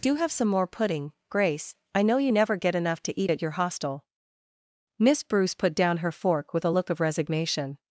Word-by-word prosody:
"Do 270 +2 +2
have 330 +1 -1
some 245 -6 +1
more 190 -2 +2
pudding, 170 -7 -3 0.2
Grace. 185 -7 0 0.2
I 195 - +3
know 225 +4 +4
you 270 -1 +2
never 215 -1 +3
get 180 -1 0
enough 170 -2 -1
to - - -5
eat 195 -3 +2
at 165 - 0
your 160 +2 -4
Hostel." 150 -6 -3 0.9
Miss 280 +6 +5
Bruce 190 -4 +1
put 185 -4 0
down 175 0 +2
her 170 0 -2
fork 170 -2 -1
with 165 +1 -1
a 170 - +3
look 185 +1 0
of 170 -1 -2
resignation. 155 -2 -1
180 Hz, 210 wpm, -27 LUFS, 160-205 Hz, 0.9 s, Miss